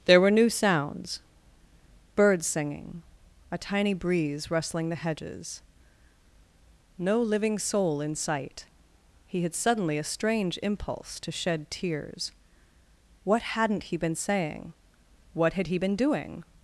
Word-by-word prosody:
There 180 0 +11
were 195 +2 +7
new 225 +2 +7
sounds 180 -10 +1 1.0
birds 200 -5 +6
singing, 165 +4 -3 0.5
a 175 - -3
tiny 200 +2 0
breeze 170 -5 -1
rustling 165 0 -1
the 170 - -3
hedges. 160 -2 -7 1.4
No 200 +6 +2
living 215 -1 +1
soul 180 -7 +1
in 150 +1 -4
sight. 150 -2 -4 0.6
He 180 -2 -3
had 170 -1 -2
suddenly 200 -11 +2
a 150 - -3
strange 215 -1 -1
impulse 205 0 -5
to 165 - -7
shed 160 -2 -3
tears. 165 -6 -5 0.9
What 215 +5 +3
hadn't 225 -5 0
he 175 - -4
been 165 -1 -1
saying? 170 -3 -2 0.6
What 165 0 +3
had 190 0 -2
he 180 +2 0
been 190 +2 0
doing? 275 +6 -1
180 Hz, 130 wpm, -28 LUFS, 165-205 Hz, 1.4 s, There